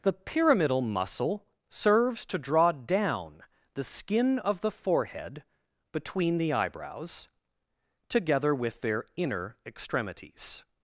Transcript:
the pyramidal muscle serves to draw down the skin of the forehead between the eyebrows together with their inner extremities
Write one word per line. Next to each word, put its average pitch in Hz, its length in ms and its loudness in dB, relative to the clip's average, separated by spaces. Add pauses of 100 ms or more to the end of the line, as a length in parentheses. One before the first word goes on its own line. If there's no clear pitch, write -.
the 196 100 2
pyramidal 190 680 2
muscle 120 640 -2 (240)
serves 233 560 2
to - 140 -4
draw 160 320 4
down 123 720 -2 (300)
the 139 100 -4
skin 247 560 0
of 196 220 -2
the - 100 0
forehead 123 720 -2 (480)
between 170 460 -2
the 160 160 0
eyebrows 90 720 -4 (800)
together 147 460 2
with 120 280 -2
their 110 240 0 (100)
inner 110 500 -4
extremities - 960 -8 (200)